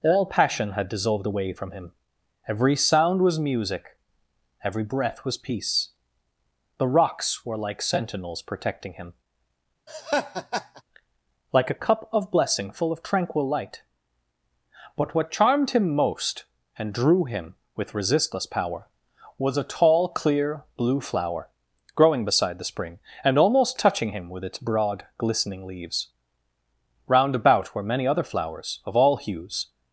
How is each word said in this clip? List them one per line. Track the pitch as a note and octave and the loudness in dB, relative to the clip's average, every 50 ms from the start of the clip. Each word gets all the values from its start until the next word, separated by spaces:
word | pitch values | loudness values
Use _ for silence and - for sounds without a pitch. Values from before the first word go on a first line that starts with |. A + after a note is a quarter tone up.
| - | 4
All | D#3 F3+ G3 F#3+ | 4 4 4 2
passion | F#3 - - D#3+ C#3+ - - A2+ G#2 | 2 2 2 2 2 2 -4 -4 -4
had | G2 G2+ G2 - | -2 -4 -4 -4
dissolved | A2+ G2 G2 A#2 G#2+ G2+ G2 | -4 -2 0 0 0 0 -2
away | G#2 G2 G2+ F#2+ F#2+ | -4 -4 -2 -4 -4
from | F2+ - G2+ F#2+ | -6 -8 -10 -10
him; | F#2 G2 F2+ F2+ _ _ _ _ _ _ _ _ _ _ _ | -10 -12 -14 -14 _ _ _ _ _ _ _ _ _ _ _
every | - G#2+ G#2+ B2 C3+ C#3+ | -6 -2 2 2 2 2
sound | C#3 - - D#3+ D#3 D#3+ F3 F#3 F#3+ | 2 2 2 4 4 4 2 2 4
was | F#3 F3+ E3 | 2 2 2
music; | D#3 D3+ C#3+ C3 A#2 G#2+ F#2 F#2+ E2+ _ - _ _ _ _ _ _ _ _ _ _ _ _ _ _ - | 2 0 0 0 0 0 -2 -4 -6 _ -14 _ _ _ _ _ _ _ _ _ _ _ _ _ _ -6
every | G2+ F#2+ A2 A2 | -4 -2 -2 -4
breath | G#2+ C3 C3+ B2+ A2+ - - - | -2 -2 -2 -2 -2 -4 -4 -6
was | C3+ A#2+ | -6 -6
peace; | - - - B2 F#2+ - - - - - - _ _ _ _ _ _ _ _ _ _ _ _ _ _ _ _ _ | -6 -6 -6 -6 -6 -4 -4 -4 -4 -4 -6 _ _ _ _ _ _ _ _ _ _ _ _ _ _ _ _ _
the | _ C3+ | _ -2
rocks | B2+ C3 D#3+ D#3+ C3 - - - - - - _ | 4 4 4 4 4 0 -6 -6 -6 -6 -8 _
were | A#2+ A2 | -8 -6
like | G#2+ G#2+ G#2 G#2 - | -4 -4 -6 -6 -6
sentinels | - - - - A2+ - - F#2+ F2+ - E2 - | -4 -2 -2 -2 -2 -4 -8 -8 -8 -8 -10 -12
protecting | - - G2+ - - A2 - - - F#2+ F2 | -8 -8 -10 -4 -4 -6 -6 -6 -12 -14 -12
him; | - F2 F2 - _ _ _ _ _ _ _ _ _ _ _ _ _ _ - - - - - - C#4+ - - - F#3 - _ - A3+ - _ _ C3+ _ _ _ _ _ _ _ _ _ _ _ _ _ _ | -12 -14 -16 -16 _ _ _ _ _ _ _ _ _ _ _ _ _ _ -18 -18 -16 -6 -2 -2 -2 -2 -4 -12 -12 -10 _ -8 -8 -8 _ _ -20 _ _ _ _ _ _ _ _ _ _ _ _ _ _
like | - C3 B2+ - | 2 2 2 2
a | C#3+ _ | -6 _
cup | - - A3 A3 - - - | 0 0 0 0 0 -2 -2
of | G#3+ F#3+ F3+ | -2 -2 2
blessing | F#3+ E3+ C#3 - - - G2+ F#2+ | 0 0 0 0 -2 -6 -6 -10
full | - - E3+ D#3+ D#3+ | -6 -6 -4 -4 -4
of | D#3+ | -8
tranquil | - - - F#3+ F3 - - D3+ C#3+ | -6 -4 -2 -2 -2 -2 -2 -2 -2
light. | C3 D3 C3+ G2+ - - - _ _ _ _ _ _ _ _ _ _ _ _ _ _ _ _ _ _ _ - - - _ | -2 -2 -4 -4 -8 -14 -20 _ _ _ _ _ _ _ _ _ _ _ _ _ _ _ _ _ _ _ -20 -20 -14 _
But | - D3 - - | -4 -4 -2 0
what | D#3+ D#3 D#3+ | -2 -2 -2
charmed | - - G#3 A#3+ C#4 D4 C#4+ - | 2 4 4 4 6 4 2 2
him | - A#3+ G3+ E3+ D3 | 2 2 2 2 2
most, | D3 C#3+ G#2+ - - - - - - - _ _ _ _ _ _ | 2 2 0 0 -4 -6 -6 -6 -8 -16 _ _ _ _ _ _
and | - G#2+ G#2+ G2 | -8 -6 -6 -2
drew | A2+ A#2+ D3 F3 F#3+ E3 | 2 4 4 4 4 2
him | B2 A2 F#2 E2 E2 - _ _ _ _ | -2 -4 -6 -8 -8 -16 _ _ _ _
with | - G2+ - - | -6 -6 -4 -2
resistless | G#2 G2 F#2 C3+ D#3 - - - - - | -4 0 2 2 2 2 0 -4 -6 -6
power, | - - - F2+ F2 E2+ F#2+ - _ _ _ _ _ _ _ - - _ | -4 -4 -4 -2 -2 -6 -8 -10 _ _ _ _ _ _ _ -20 -20 _
was | - C3+ C3+ B2 | -2 -2 0 0
a | C#3+ C3+ | 0 -4
tall, | - - - E3+ D#3+ D#3+ E3+ F3+ | -4 2 4 6 6 6 6 2
clear | F3 - - - D#3 C#3+ C#3+ C#3+ D3 D3+ D3 - _ _ | 0 -4 0 0 2 2 2 0 -2 -4 -8 -12 _ _
blue | - A#2+ A#2+ C3+ C#3 | -2 0 0 0 0
flower, | C3+ - - F#2 F2 E2+ E2+ D#2+ - _ _ _ _ _ _ _ _ _ _ | -2 -2 -2 -2 -2 -2 -4 -6 -8 _ _ _ _ _ _ _ _ _ _
growing | - D#3 D#3+ D3+ B2+ G#2+ | 6 6 6 6 2 -2
beside | G2+ - - G2+ F2+ F2 | 0 0 0 0 -2 -4
the | F2+ - | -8 -10
spring, | - - - F2+ E2+ E2+ - _ - - - | -10 -8 -8 -8 -8 -10 -18 _ -20 -20 -2
and | - C3+ C3 | 0 2 4
almost | C#3 E3 G#3 A#3+ C4+ B3+ - - | 6 4 6 4 4 2 2 -2
touching | - - G3+ - - - G#2+ | 2 2 2 2 2 -4 -4
him | F#2 G2+ F2 F2 | -6 -8 -10 -10
with | F2+ F#2 F#2 | -10 -8 -8
its | F#2 - - | -8 -10 -8
broad, | - A#2+ A2 A2 G#2+ G#2 G2+ G2 - _ _ | -4 -2 0 0 0 0 -2 -6 -10 _ _
glistening | - A#2 A2+ A2 - - G#2 G2 F#2+ F#2+ | -4 -2 -2 0 -2 -4 -6 -6 -10 -10
leaves. | F#2 F#2 F2+ E2+ E2 - - - _ _ _ _ _ _ _ _ _ _ _ _ _ _ _ _ _ _ _ _ | -10 -10 -10 -10 -8 -8 -8 -8 _ _ _ _ _ _ _ _ _ _ _ _ _ _ _ _ _ _ _ _
Round | - B2+ B2+ C3+ C#3+ C3 | 4 4 4 4 4 0
about | A#2+ - C#3 B2 G2+ F#2 - - | 4 6 6 6 6 2 -2 -6
were | G#2 | -6
many | G2+ G#2 A#2+ C3+ B2+ | -4 -2 -2 0 0
other | C3 D3+ - - | 0 0 0 -2
flowers, | - - F#2 E2 D#2+ D#2+ D#2+ - - - - _ | -2 -4 -4 -4 -4 -8 -10 -12 -12 -14 -10 _
of | G2+ G2 | 0 2
all | A#2 C3 C#3+ - | 4 4 4 4
hues. | A#2 - A2+ F#2+ E2 F2 - - - - _ _ _ _ _ | 0 -4 -8 -8 -8 -8 -10 -10 -10 -10 _ _ _ _ _